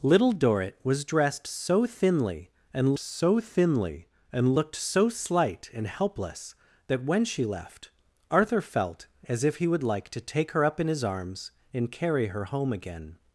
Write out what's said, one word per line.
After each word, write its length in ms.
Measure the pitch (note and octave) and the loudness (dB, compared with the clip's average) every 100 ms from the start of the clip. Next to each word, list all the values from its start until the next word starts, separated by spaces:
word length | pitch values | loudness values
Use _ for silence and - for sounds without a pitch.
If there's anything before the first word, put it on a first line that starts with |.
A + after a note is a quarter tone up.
Little 280 | C3+ F#3 B3+ | 6 6 6
Dorrit 480 | G3 C3 G2+ F#2+ - | 4 2 2 0 -4
was 220 | C3 C#3 | -2 -2
dressed 400 | C#3+ D#3+ C#3+ - | 0 2 2 0
so 400 | - - - F#3 | -12 -10 0 0
thinly 640 | A#3+ - F#3 E3+ G#2+ D#2+ F2+ _ _ | 0 0 2 2 0 -4 -12 _ _
and 220 | C3+ C3+ C#3 | 0 0 0
so 420 | - - E3+ A3+ | -4 0 2 2
thinly 680 | - - F3 C3+ F2+ D2+ - _ _ | 0 0 2 2 0 -6 -16 _ _
and 240 | B2 B2+ | 2 4
looked 200 | C#3 D#3 | 4 0
so 360 | - - F#3 A3+ | -6 -2 2 2
slight 580 | A3+ - F3 C#3 F2 - | 0 -2 0 0 -4 -12
and 120 | A2+ G#2+ | -8 -8
helpless 680 | - G3 - F2 - - - _ _ - | -2 -4 -2 -8 -8 -16 -20 _ _ -4
that 180 | C3 | -2
when 180 | C3+ F#3+ | 0 0
she 220 | A#3 - | 0 -2
left, 460 | A2+ F#2 D#2+ - - _ _ _ _ | -4 -4 -10 -20 -20 _ _ _ _
Arthur 320 | E3+ G#3+ A3+ | 2 4 0
felt 440 | - - F#2 E2+ - _ - | 0 -2 -2 -6 -20 _ -6
as 140 | A#2+ | 0
if 140 | D3 - | 0 0
he 100 | E3+ | 0
would 160 | E3 | 0
like 260 | B2 G2+ - | 0 -2 -4
to 120 | - | -12
take 320 | - D3+ D#3 | -4 -4 -2
her 120 | D#3+ | 2
up 160 | D3 - | 0 2
in 60 | D#3+ | -2
his 180 | D#3 | 0
arms 460 | A2 F#2+ F2+ F#2+ - _ _ | -2 -2 -8 -10 -14 _ _
and 200 | B2+ A#2+ | -4 -4
carry 380 | - E3+ D3 G#2+ | -2 0 0 0
her 160 | G2+ | -2
home 280 | G2+ C#3 C#3 | -4 -2 -2
again. 440 | G2+ F2+ E2+ D#2 D#2+ _ | -4 -8 -12 -14 -18 _